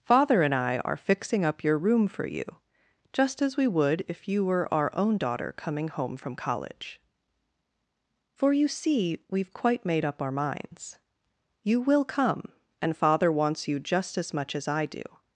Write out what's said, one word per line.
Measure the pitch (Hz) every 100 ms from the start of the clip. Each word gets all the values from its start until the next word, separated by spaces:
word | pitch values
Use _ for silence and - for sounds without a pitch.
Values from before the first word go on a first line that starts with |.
Father | - 247 277 220
and | 147
I | 135 123 127
are | - 151
fixing | - 196 - 214
up | 160 151
your | 151 151
room | 185 233 202
for | -
you, | - 73 - - _ _ _ _ _
just | - 269 -
as | 277
we | 262 262
would | 165 143 165 -
if | 170 -
you | 202
were | 185 180 -
our | 156 147
own | - 214 208
daughter | 127 120 -
coming | - - 147 156
home | - 127 127
from | 135
college. | 127 - 117 67 - - - _ _ _ _ _ _ _ _ _ _ _ _ _
For | _ 277
you | 285 294
see | - 320 277 175 160 _
we've | 190 190
quite | - 240 240
made | 180 160
up | 151 -
our | 139
minds | 135 147 - - - - - _ _ _ _ _ _
you | 202 240
will | 254 285
come, | 277 - 247 151 - _ _ _
and | 165 160
Father | 156 156 175
wants | 151 151 156 -
you | 143
just | - 180 185 -
as | 170
much | 151 139
as | 147 147
I | 151 151
do. | - - _ _